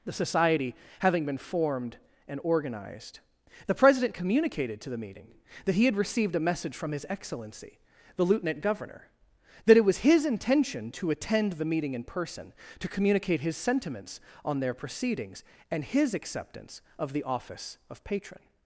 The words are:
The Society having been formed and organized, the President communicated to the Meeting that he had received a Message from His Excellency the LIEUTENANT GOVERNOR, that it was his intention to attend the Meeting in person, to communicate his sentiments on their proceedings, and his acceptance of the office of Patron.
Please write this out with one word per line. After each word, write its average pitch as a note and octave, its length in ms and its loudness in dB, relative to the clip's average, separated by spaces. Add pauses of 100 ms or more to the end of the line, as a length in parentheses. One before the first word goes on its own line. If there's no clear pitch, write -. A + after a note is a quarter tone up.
The - 60 -6
Society D#3+ 640 2 (240)
having F3 260 2
been C#3 120 -4
formed C#3 600 -2 (300)
and C#3+ 160 -8
organized, A#2+ 760 -4 (480)
the G3 80 0
President B3+ 400 6
communicated F3+ 640 0
to - 80 -10
the B2 80 -4
Meeting G#2 300 -10 (380)
that F#3 100 2
he G#3+ 100 6
had B3 100 4
received G3+ 400 0
a E3+ 40 2
Message D#3+ 360 -2
from D3+ 160 -6
His C#3+ 160 -6
Excellency - 680 -10 (400)
the F3+ 80 2
LIEUTENANT F3 360 2
GOVERNOR, - 460 -6 (580)
that A3 120 12
it A3+ 80 6
was G3 140 4
his D4+ 260 6
intention A#3+ 680 0
to E3+ 200 -4
attend G#3+ 420 0
the D#3 120 -4
Meeting D#3 280 0
in A#2+ 100 -6
person, B2 480 -8 (280)
to F3 100 -6
communicate G3 500 2
his D#3 160 -2
sentiments E3 640 -4 (240)
on C#3+ 160 -2
their B2+ 140 0
proceedings, C#3 720 -6 (260)
and D3+ 140 -4
his C#4 280 2
acceptance - 680 -10 (180)
of C#3 140 -4
the D3 100 -2
office - 540 -6 (120)
of - 140 -16
Patron. - 380 -8 (240)